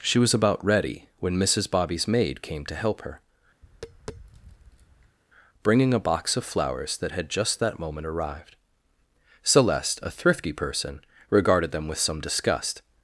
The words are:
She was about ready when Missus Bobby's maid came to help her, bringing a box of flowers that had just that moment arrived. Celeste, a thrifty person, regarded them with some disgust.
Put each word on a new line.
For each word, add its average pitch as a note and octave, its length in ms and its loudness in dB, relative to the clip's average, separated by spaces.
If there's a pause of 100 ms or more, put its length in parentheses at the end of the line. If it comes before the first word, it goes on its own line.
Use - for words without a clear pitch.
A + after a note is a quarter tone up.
She - 160 0
was A#2+ 160 6
about G#2+ 320 2
ready F#2 400 0 (140)
when F2+ 180 0
Missus F#2+ 300 2
Bobby's F2 400 0
maid G#2 340 0
came D2 240 -8
to D#2 100 -8
help G#2+ 260 -4
her, - 200 -12 (2500)
bringing B2 300 6
a A2+ 60 4
box - 360 0
of B2+ 80 -2
flowers C2+ 540 -4
that E2+ 140 -4
had F2 180 -6
just - 300 -2
that A2 200 -2
moment D#2 260 -8
arrived. D#2 500 -6 (880)
Celeste, G2 580 4
a - 100 -6
thrifty E3+ 400 0
person, C#2+ 480 -6 (300)
regarded F#2 420 4
them D#2 160 -4
with D2+ 100 -6
some D#2 220 -2
disgust. - 600 -4 (220)